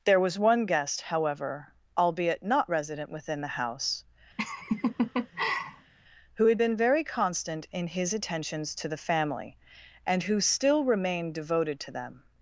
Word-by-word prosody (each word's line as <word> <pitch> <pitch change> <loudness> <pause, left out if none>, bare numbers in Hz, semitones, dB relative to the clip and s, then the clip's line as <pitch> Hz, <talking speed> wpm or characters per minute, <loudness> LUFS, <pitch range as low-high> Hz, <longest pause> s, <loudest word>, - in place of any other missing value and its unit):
There 195 -2 +7
was 185 +1 +1
one 230 +2 +5
guest, 150 -7 +1
however, 145 -3 -3 0.2
albeit 175 -1 +2
not 260 +10 +2
resident 150 -2 -3
within 155 -1 -6
the 145 -3 -5
house, 120 - -2 2.3
who 225 0 +5
had 225 0 +6
been 230 -1 +2
very 265 +8 +4
constant 165 - -2
in 180 -2 -4
his 180 +3 -1
attentions 160 -6 -4
to 160 - -5
the 155 - -5
family, 155 -2 -2 0.5
and 185 -1 +2
who 210 +2 +1
still 280 +8 +4
remained 180 -8 0
devoted 160 -2 -1
to - - -9
them. 60 0 -10
170 Hz, 140 wpm, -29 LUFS, 155-205 Hz, 2.3 s, There